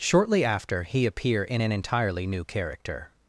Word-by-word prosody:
Shortly 195 +1 +5
after 100 -5 0
he 125 +9 +1
appear 115 -1 0
in 120 +3 -1
an 110 -1 +2
entirely 95 -3 -1
new 95 -3 -4
character. - - -6
110 Hz, 165 wpm, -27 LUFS, 95-125 Hz, -, Shortly